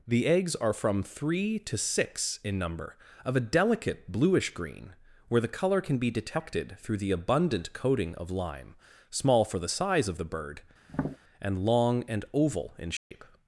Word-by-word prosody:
The 120 +1 +3
eggs 170 +2 +4
are 110 -2 +1
from 100 -2 0
three 170 - -1
to 155 - -5
six - - +1
in 100 -2 -2
number, 85 -3 -6 0.3
of 130 - -2
a 130 -2 +3
delicate 205 - +2
bluish 175 +4 +4
green, - - -11 0.3
where 120 0 +4
the 115 - 0
colour 190 +9 +1
can 155 -9 0
be 120 -1 +2
detected 120 -1 -4
through 110 - -3
the 100 -1 -2
abundant 90 - +1
coating 125 -10 0
of 85 +1 -9
lime, 85 -8 -6 0.4
small 120 -5 +5
for 100 -3 -4
the 85 -1 -5
size 180 - +2
of 90 -4 -5
the 80 - -5
bird, 80 -1 -8 0.8
and 95 -1 -2
long 120 +1 +4
and 105 -3 -3
oval 150 +1 +1
in 85 0 -8
shape. 80 - -8
115 Hz, 175 wpm, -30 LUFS, 95-155 Hz, 0.8 s, small